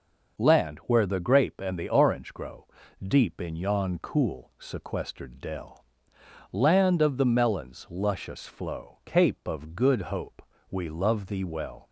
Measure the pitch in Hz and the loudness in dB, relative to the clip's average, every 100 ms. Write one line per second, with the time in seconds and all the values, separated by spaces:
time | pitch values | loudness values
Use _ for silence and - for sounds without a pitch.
0 | _ _ _ - 120 156 80 78 - 120 | _ _ _ 0 4 4 2 -8 2 2
1 | 98 95 87 139 92 - 95 90 90 120 | 4 0 4 4 4 -2 -6 -4 0 2
2 | 143 80 69 - 69 - _ - - _ | 2 0 -10 -10 -10 -10 _ -20 -20 _
3 | 95 143 104 - 87 80 95 101 95 87 | 2 2 2 0 -6 -4 0 0 0 -4
4 | - 147 113 65 - _ - 90 - 92 | -2 0 0 -2 -14 _ -10 -10 -6 -6
5 | 78 - 67 65 80 78 - - _ _ | -6 -10 -12 -10 -8 -8 -10 -20 _ _
6 | _ _ - - - 98 135 190 185 175 | _ _ -20 -20 -8 0 4 4 4 4
7 | 151 127 131 120 120 95 64 64 - 87 | 2 4 2 4 2 0 -6 -16 -10 -2
8 | 101 95 - 71 - - 85 69 - - | 0 0 -8 -12 -14 -8 -6 -6 -10 -20
9 | - 175 160 - - 78 78 87 131 123 | 0 2 2 0 -6 -6 -8 0 2 2
10 | - 98 69 - - _ _ 95 85 80 | -2 -6 -6 -14 -20 _ _ -6 -4 0
11 | 98 110 95 98 95 80 71 60 _ | 0 0 -2 -4 -4 -4 -6 -10 _